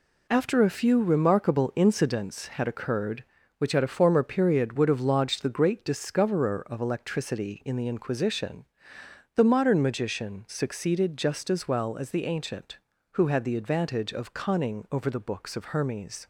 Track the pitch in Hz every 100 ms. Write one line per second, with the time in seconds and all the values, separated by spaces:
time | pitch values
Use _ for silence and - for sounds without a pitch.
0 | _ _ _ 247 - 262 202 - 233 247
1 | 202 156 160 202 196 139 131 - 196 -
2 | 135 117 95 - - - 120 - - 110
3 | 104 117 - _ _ _ 143 143 131 -
4 | 175 165 135 - 180 147 117 123 151 135
5 | 131 135 131 - 135 117 165 226 - 143
6 | - - 214 190 117 101 - 117 120 120
7 | - - - 113 101 101 - 123 120 117
8 | - 123 202 - - 87 - _ - -
9 | - - _ - 226 254 262 185 135 127
10 | 117 - 107 98 107 - 131 - 170 170
11 | 185 147 151 147 - 180 - 123 113 117
12 | 135 147 151 165 - 98 - - _ _
13 | _ - 160 143 120 117 107 160 170 123
14 | 104 127 123 - - 190 127 107 - 139
15 | 135 123 107 98 - - - 156 139 110
16 | 95 -